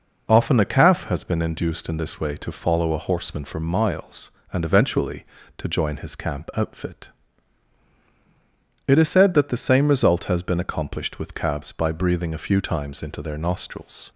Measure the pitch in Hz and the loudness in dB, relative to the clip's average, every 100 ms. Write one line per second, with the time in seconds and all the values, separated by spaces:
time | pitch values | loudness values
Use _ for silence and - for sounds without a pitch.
0 | _ _ - 110 - 127 98 135 165 180 | _ _ 4 4 6 2 4 6 6 4
1 | - 87 - 85 82 80 85 82 - 80 | -2 -4 0 0 0 0 -2 -2 -4 -4
2 | 80 - 76 73 - - - 85 82 78 | -4 -4 -4 -4 -8 -4 0 2 2 -2
3 | - 87 - 80 71 82 82 92 110 80 | -2 -2 -2 -8 -6 -4 -2 0 0 -2
4 | - - - _ _ 92 82 98 131 - | -8 -16 -16 _ _ -4 4 4 4 0
5 | 69 78 - - - - 85 - 78 73 | -2 -6 -14 -20 -20 -10 -4 -2 -2 -4
6 | 80 - 82 71 - - 107 - - 87 | -8 -6 -6 -6 -6 -4 -4 -6 -12 -12
7 | - _ _ _ _ _ _ _ _ _ | -20 _ _ _ _ _ _ _ _ _
8 | _ _ _ _ _ _ _ _ - 143 | _ _ _ _ _ _ _ _ 2 4
9 | 160 185 190 165 - - - 131 147 139 | 6 6 6 4 2 -2 2 4 4 4
10 | 98 85 - 87 90 87 90 - 76 - | 4 2 0 -2 0 -2 -2 -4 -4 -6
11 | - - 78 - 80 73 - - 80 80 | -8 -8 -10 -4 -2 -2 -6 -2 -2 0
12 | 90 87 85 78 - 98 - 80 71 71 | 0 2 0 -4 0 0 2 -2 -2 -6
13 | 76 - 76 76 82 90 - - - - | -8 -8 -6 -2 -2 -2 -4 -10 -14 -18
14 | - | -18